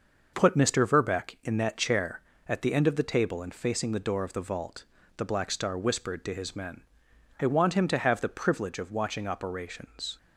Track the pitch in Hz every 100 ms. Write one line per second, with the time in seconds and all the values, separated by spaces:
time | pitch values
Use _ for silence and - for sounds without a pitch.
0 | _ _ _ - 175 143 135 - 113 147
1 | 113 92 - - - 110 113 - - 110
2 | 85 - _ _ - 113 127 131 156 147
3 | 143 127 110 87 90 - 123 113 120 107
4 | 104 98 95 - 90 92 - - - _
5 | _ - 101 104 92 - 101 92 110 120
6 | - 90 - 92 92 101 92 85 _ _
7 | _ _ _ - 135 147 180 185 180 139
8 | 131 117 101 - - 160 95 - 90 107
9 | 107 - 101 90 95 92 85 - - -
10 | - - _